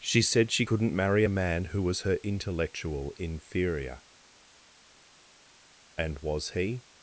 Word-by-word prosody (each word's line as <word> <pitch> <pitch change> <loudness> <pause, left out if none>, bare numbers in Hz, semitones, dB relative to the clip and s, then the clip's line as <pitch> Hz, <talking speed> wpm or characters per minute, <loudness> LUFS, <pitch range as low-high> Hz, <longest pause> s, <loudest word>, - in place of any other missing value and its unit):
"She 115 - +5
said 115 0 +5
she 120 - +4
couldn't 115 -2 +2
marry 100 +3 +4
a 110 - +6
man 90 -3 0
who 100 - -3
was 90 0 0
her 95 - +1
intellectual 85 -7 -4
inferior." 80 -5 -4 1.9
"And 80 -3 -3
was 75 -1 -3
he?" 115 +8 -3
90 Hz, 130 wpm, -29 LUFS, 80-105 Hz, 1.9 s, a